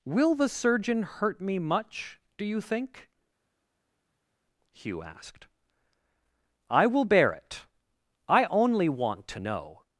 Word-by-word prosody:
"Will 310 +6 +3
the 285 -3 +1
surgeon 235 -1 0
hurt 205 +1 -4
me 195 0 -3
much, 180 +7 -4 0.2
do 200 - -9
you 210 +1 -3
think?" 230 +4 -7 1.6
Hugh - - -10
asked. - - -18 1.2
"I - - +5
will 270 +4 +3
bear 205 -6 +6
it. - - -12 0.6
I 250 0 +6
only 210 -5 +2
want 120 -7 -4
to - - -11
know." 100 -3 -8
215 Hz, 120 wpm, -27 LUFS, 180-240 Hz, 1.6 s, bear